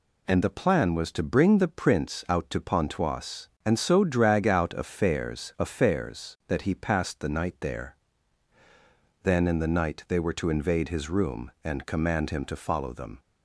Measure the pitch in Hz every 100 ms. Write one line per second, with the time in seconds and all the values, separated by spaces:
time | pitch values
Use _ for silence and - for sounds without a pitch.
0 | _ _ - 92 90 - 180 185 95 82
1 | 80 - 76 117 180 208 180 - - 95
2 | 65 - - 87 - 90 - 92 76 -
3 | 80 64 - - - _ 110 113 - 180
4 | 190 123 110 107 104 92 85 - - -
5 | 98 71 60 58 - - - - 104 73
6 | 57 57 - - _ 90 101 90 - 98
7 | 90 - 76 76 90 - 76 58 62 _
8 | _ _ _ _ _ _ _ _ _ _
9 | _ _ 95 87 87 82 80 85 80 -
10 | - 90 82 - 82 78 78 85 76 82
11 | 73 95 85 58 60 _ 82 69 - 85
12 | 82 82 76 78 67 76 - 78 65 62
13 | 57 - _ _